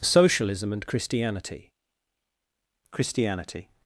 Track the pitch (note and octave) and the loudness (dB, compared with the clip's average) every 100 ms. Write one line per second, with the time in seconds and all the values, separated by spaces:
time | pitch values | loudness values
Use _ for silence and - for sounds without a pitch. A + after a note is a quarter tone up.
0 | - F3 F3+ - G2+ F#2+ G2+ G#2 - A#2+ | 6 6 6 4 -2 -2 -4 -6 -4 -4
1 | - A#2+ A#2 G2+ - D2+ - _ _ _ | -2 -2 -2 -4 -10 -14 -16 _ _ _
2 | _ _ _ _ _ _ _ _ _ - | _ _ _ _ _ _ _ _ _ -4
3 | B2+ - A2 F#2+ E2 F2 - _ | -2 0 -2 -2 -8 -12 -14 _